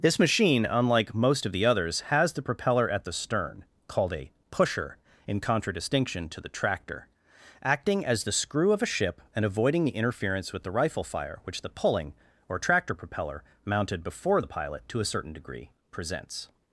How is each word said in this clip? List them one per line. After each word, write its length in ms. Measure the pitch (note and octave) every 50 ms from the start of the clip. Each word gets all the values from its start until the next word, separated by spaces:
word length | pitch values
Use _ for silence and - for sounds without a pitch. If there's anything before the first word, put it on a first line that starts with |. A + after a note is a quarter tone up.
This 160 | C#3+ E3 E3
machine 480 | - F#3 D#3 - - A3+ F3 C#3 A#2+ A2
unlike 480 | - G#2+ A#2+ B2 A#2+ A#2+ A#2 G#2+ - -
most 320 | A2 A#2 C3 A2 - -
of 60 | G#2+
the 120 | F#2 F#2 G#2
others 460 | A#2+ A#2+ G2+ E2+ E2 D#2 - - -
has 240 | D3 D3+ E3+ E3+ -
the 80 | D3
propeller 480 | C3+ - B2 - - C3 B2 B2 A#2 -
at 140 | G2+ G2+ -
the 100 | F2+ E2
stern, 520 | - - - A2+ G#2 F2 C#2+ - G2 - _ _ _ _
called 260 | - - - G2 F2
a 200 | F2 D2+ C2 - _ _ _ _
"pusher" 480 | - - F#3 - - - D#2 C2+ - _ _ _ _ _ _
in 120 | - G#2 G2+
contradistinction 880 | - - A#2 G#2+ - G#2 F2 E2+ - - C#3 C3+ B2+ - - F2+ E2 D#2+
to 120 | - -
the 80 | E2+ -
"tractor," 580 | - - - G#2 F#2+ - _ - - - - _ _ _ _ _ _ - - - - -
acting 420 | - C3 C#3+ C#3+ _ G#3 G3+ G3 E3+
as 200 | B2+ A#2+ G#2+ -
the 80 | G#2+
screw 400 | G2 - - - - D3 E3+ G3+
of 100 | G#3 G3+
a 60 | B3
ship 340 | - - - G#2 F2 E2+ - - _ _
and 100 | A2 G#2+
avoiding 400 | G#2 F#2+ G#2+ A2+ C3+ D3+ F3 E3+
the 100 | C3+ F2+
interference 580 | G#2+ A2 B2 A2+ - G#2+ G2 F#2+ F#2+ F#2 - -
with 100 | F#2 -
the 80 | F#2
rifle 320 | F2+ A#2 D3 D#3 - G#2+ F2+
fire 360 | - - E2 D2 D2 - - _
which 180 | F#2+ F#2+ -
the 80 | - -
pulling, 460 | _ - - G3+ B2 F2+ D2+ D2 - _ _ _ _ _ _ _
or 80 | F2+
tractor 380 | F2+ - - - F2+ - - -
propeller 480 | - - E2 - - F2 D2+ C#2+ D2 - _ _ _ _
mounted 400 | G2+ G2+ G#2 G2+ - G2+ E2+ E2
before 380 | - - - - F3 G3+ -
the 80 | -
pilot 400 | C#2+ - F2 D#2 C#2+ D2+ C#2+ -
to 140 | - - A#2+
a 100 | G#2 -
certain 220 | - G#2+ - D2+
degree 400 | D#2 D#2 - - C2 A#1 - - _ _ _ _
presents. 580 | - - F2 E2 F#2 D2 - _ - - - - _ _ _ _